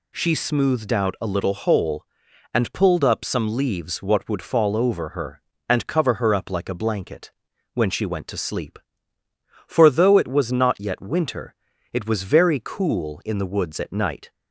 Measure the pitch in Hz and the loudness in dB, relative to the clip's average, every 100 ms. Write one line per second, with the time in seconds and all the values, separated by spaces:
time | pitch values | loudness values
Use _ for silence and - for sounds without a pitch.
0 | _ - 170 160 - 147 139 127 107 110 | _ -6 -2 -2 -2 0 0 0 0 0
1 | 95 - 110 98 98 98 - 151 82 76 | 0 -2 -2 0 0 -2 2 2 2 -4
2 | _ _ _ _ _ 123 120 - 190 180 | _ _ _ _ _ -2 -2 2 2 4
3 | 139 110 - 127 110 117 139 90 82 - | 2 0 -2 -2 -2 -2 -2 -4 -6 -8
4 | 95 104 - 101 - 123 104 107 123 87 | 0 0 0 -6 -2 -2 0 0 -2 -2
5 | 78 92 73 71 _ _ - 120 - 160 | -6 -6 -8 -10 _ _ -2 0 2 0
6 | 131 110 117 101 - 90 - 90 110 104 | 2 2 2 0 -2 -6 -6 -4 -4 -4
7 | 90 - - _ _ _ _ - 104 - | -8 -16 -18 _ _ _ _ 0 0 0
8 | 95 82 - 95 - 101 76 - _ _ | -4 -4 -8 -10 -6 -6 -8 -14 _ _
9 | _ _ _ _ _ _ _ - 156 127 | _ _ _ _ _ _ _ 6 6 8
10 | 190 196 135 135 117 123 127 - 101 - | 6 6 4 0 0 2 2 0 -6 -6
11 | 95 165 156 82 - _ _ _ _ 120 | -4 -2 -2 -6 -12 _ _ _ _ -6
12 | 107 107 95 151 180 139 - - 185 101 | -2 -2 4 4 4 0 -6 -4 -2 -2
13 | 76 76 - 104 95 101 87 - - 101 | -4 -6 -6 -4 -2 -2 -2 -4 -6 -2
14 | 92 - - _ _ | -4 -4 -16 _ _